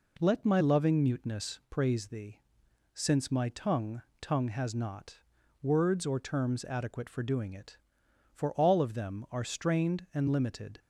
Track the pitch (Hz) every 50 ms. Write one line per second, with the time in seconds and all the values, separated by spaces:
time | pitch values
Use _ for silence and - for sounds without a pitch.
0 | _ _ _ - 165 185 226 - - 220 190 185 160 143 143 147 147 160 160 156
1 | 143 131 123 - - 117 113 104 - - - - _ _ - 151 139 131 120 113
2 | 101 101 117 110 104 104 101 _ _ _ _ _ _ _ _ _ _ _ _ -
3 | - - 151 139 - - 135 127 123 120 - - - 214 180 123 110 107 117 117
4 | - _ _ _ - - 156 135 127 120 104 135 131 117 107 117 117 107 98 101
5 | - - - - _ _ _ _ _ _ _ _ - 135 147 156 165 180 190 185
6 | - 147 135 127 - - - 139 127 123 123 120 - - 131 123 120 113 - -
7 | 117 - - - 120 120 135 127 110 98 92 95 - - - _ _ _ _ _
8 | _ _ _ _ _ _ _ - - 147 - - 151 175 190 180 147 117 110 117
9 | 107 95 95 104 113 _ - 123 117 - - - - 170 165 160 165 170 175 175
10 | 180 _ - 147 139 139 139 143 127 113 - - 104 101 107 - _